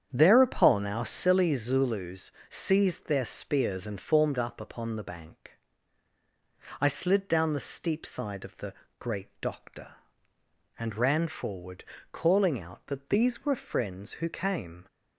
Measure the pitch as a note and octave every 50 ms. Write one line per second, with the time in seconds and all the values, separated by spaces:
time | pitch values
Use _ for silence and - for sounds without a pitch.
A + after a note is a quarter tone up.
0 | _ _ - A#2+ D3+ F3+ A3+ B3+ C4 C4 - - F#3 D3+ A#2 G2+ G2+ G2+ G2+ A2+
1 | A#2 - - - - F3+ F#3 F#3+ F3+ E3+ D3 B2 G#2+ A#2+ C3 C3+ C3+ B2 A2+ G2+
2 | F#2 F2 F#2 G2 - - _ - - _ - - - - G3 G3 G3+ F#3 D#3+ -
3 | _ - D3+ C3+ B2 - - - - _ D3 C#3 B2 G#2 F#2+ F#2 F#2 G#2+ G#2 F#2+
4 | - - D#3 D3+ D#3 D3+ C#3 B2 A#2 A#2+ - - G#2 - - A#2+ A2+ A#2 A2 G#2+
5 | G2+ - F2 E2+ D#2+ D#2+ - _ _ - - _ _ _ _ _ _ _ _ _
6 | _ _ _ _ _ _ _ _ _ _ _ _ - - - - C#3 C#3+ - -
7 | - F3 F#3+ G3 F#3+ _ E3 D#3+ D#3+ D#3+ D3+ C#3+ - - - - - E3 D#3 D3+
8 | - - - - A#2 G#2 G2+ G2 - F#2+ - - - G2 - - _ _ _ _
9 | - A#2+ A2 G2+ F#2+ _ _ _ - A#2 - - _ - _ D2+ D2+ - - -
10 | _ _ _ _ _ _ _ _ _ _ _ _ _ _ _ - A#2 A2+ G2 G#2+
11 | A#2+ C3+ D3 D#3+ E3+ D#3 - - - A2 G2 F#2 F2+ F#2 F#2 - - - - -
12 | - _ - - - E3 F#3 G3+ G3+ F3+ C#3+ G#2 E2+ E2+ F#2 - _ - C#3+ C3+
13 | _ _ G3 G#3+ A#3 B3 A#3+ - - D4 C4+ - - - - C#3 A2+ G2 F2+ F#2+
14 | G2+ - - - D#3+ E3 - - - G3 G3 C3 F#2 E2 E2+ F2+ F#2+ _ _ _
15 | _ _ _